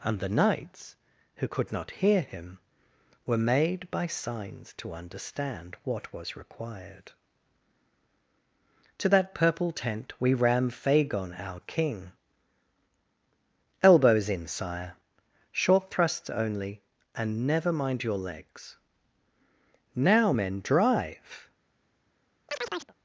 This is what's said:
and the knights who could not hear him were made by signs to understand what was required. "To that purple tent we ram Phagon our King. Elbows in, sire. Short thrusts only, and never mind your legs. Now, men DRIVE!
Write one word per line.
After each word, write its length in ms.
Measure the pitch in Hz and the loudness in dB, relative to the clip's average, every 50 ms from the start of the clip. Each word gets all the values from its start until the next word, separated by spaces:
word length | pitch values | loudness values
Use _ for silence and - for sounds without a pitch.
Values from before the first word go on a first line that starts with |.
| - | -2
and 160 | 107 110 95 | -4 -4 -2
the 100 | 98 95 | -4 -2
knights 640 | 101 131 185 220 170 - - 175 - - - - - _ _ _ _ _ _ _ _ | 0 2 2 2 0 -2 -8 -16 -18 -20 -20 -20 -20 _ _ _ _ _ _ _ _
who 120 | - 135 | -8 -8
could 280 | 123 - - 123 - | -4 -4 -4 -4 -4
not 180 | 113 92 85 - | -4 -8 -6 -8
hear 300 | - - 185 202 214 190 | -8 -2 0 2 2 2
him 380 | 147 - - 87 85 90 92 - _ _ _ _ _ _ _ _ _ _ _ _ _ | -2 -4 -10 -12 -12 -12 -16 -18 _ _ _ _ _ _ _ _ _ _ _ _ _
were 120 | - 117 113 | -2 0 0
made 520 | 113 117 127 139 156 170 185 180 - - | 2 2 2 2 2 0 -2 -6 -8 -6
by 160 | - 170 175 | -4 -4 -4
signs 680 | 165 - - - - 120 113 101 98 101 101 98 - - | -4 -6 -8 -8 -8 -8 -6 -8 -10 -12 -14 -18 -18 -18
to 160 | - - 104 | -12 -10 -10
understand 840 | 85 82 87 87 - 98 - - _ - 143 139 117 85 85 90 90 - _ | -8 -8 -10 -10 -12 -12 -12 -10 _ -6 -6 -6 -6 -8 -12 -14 -18 -10 _
what 280 | 127 120 110 - - | -6 -6 -6 -6 -10
was 240 | - 87 85 - - | -12 -12 -12 -10 -12
required. 720 | - - _ - - 117 117 110 98 92 90 - 87 _ - _ _ _ _ _ _ _ _ _ _ _ _ _ _ _ _ _ _ _ _ _ _ _ _ _ _ _ _ _ _ _ _ _ _ _ _ _ - | -14 -16 _ -14 -12 -10 -10 -10 -12 -14 -16 -18 -20 _ -20 _ _ _ _ _ _ _ _ _ _ _ _ _ _ _ _ _ _ _ _ _ _ _ _ _ _ _ _ _ _ _ _ _ _ _ _ _ -2
"To 100 | - 190 | 2 4
that 260 | 196 190 185 185 - | 6 6 4 2 0
purple 380 | - 165 165 160 - 180 175 | 2 2 2 4 2 -4 -4
tent 400 | 156 - - 123 107 107 - - - _ | -4 -4 -4 -4 -4 -4 -8 -12 -6 _
we 140 | 127 127 131 | 2 2 4
ram 360 | 120 123 120 120 123 127 123 | 6 4 4 4 4 2 0
Phagon 680 | 117 - - 139 143 156 147 131 - 101 92 87 87 87 | -4 -2 0 4 4 4 4 2 -2 -4 -4 -6 -8 -10
our 220 | 98 95 90 90 | -10 -10 -10 -12
King. 520 | _ - - - 160 151 117 95 90 87 - _ _ _ _ _ _ _ _ _ _ _ _ _ _ _ _ _ _ _ _ _ _ _ _ _ _ _ _ _ _ _ _ _ | _ -6 -4 -2 -2 -2 -4 -6 -10 -14 -18 _ _ _ _ _ _ _ _ _ _ _ _ _ _ _ _ _ _ _ _ _ _ _ _ _ _ _ _ _ _ _ _ _
Elbows 460 | - 190 180 151 131 123 110 107 101 101 | 8 10 10 10 8 6 6 6 2 0
in, 180 | 98 85 82 | -2 -4 -4
sire. 480 | 82 - - 98 87 87 87 90 87 - _ _ _ _ _ _ _ _ _ _ _ | -10 -8 -6 -6 -4 -4 -6 -6 -8 -12 _ _ _ _ _ _ _ _ _ _ _
Short 380 | _ - - - 185 190 190 - | _ -2 4 4 4 4 2 -2
thrusts 400 | - - 170 160 - - _ - | -2 0 0 0 0 -6 _ -6
only, 500 | 127 110 113 110 107 101 98 98 101 101 _ _ _ _ _ _ _ | -2 -2 -2 0 -2 -2 -4 -6 -8 -12 _ _ _ _ _ _ _
and 320 | - 113 110 110 113 123 | -4 -4 -2 -2 -2 0
never 260 | 135 156 165 160 180 | 0 0 0 0 -2
mind 300 | 165 151 139 135 131 117 117 | -2 0 -2 -2 -4 -2 -2
your 140 | 117 104 98 | -2 -2 -2
legs. 580 | 92 92 82 80 - _ _ - - - - _ _ _ _ _ _ _ _ _ _ _ _ _ _ _ _ _ _ _ _ _ _ _ _ | -4 -6 -8 -12 -16 _ _ -20 -20 -20 -20 _ _ _ _ _ _ _ _ _ _ _ _ _ _ _ _ _ _ _ _ _ _ _ _
Now, 380 | 123 131 175 208 233 226 202 | 0 4 4 4 4 4 2
men 300 | 143 110 98 92 95 98 | 2 0 0 -2 -4 -6
DRIVE! 880 | 92 - 135 165 208 254 247 143 90 78 - - _ - - - - _ _ _ _ _ _ _ _ _ _ _ _ _ _ _ _ _ _ _ _ _ 294 - 480 480 370 359 - - - _ | 0 2 2 4 4 4 2 0 -2 -4 -10 -14 _ -20 -20 -20 -20 _ _ _ _ _ _ _ _ _ _ _ _ _ _ _ _ _ _ _ _ _ -8 -8 -6 -8 -8 -10 -10 -12 -20 _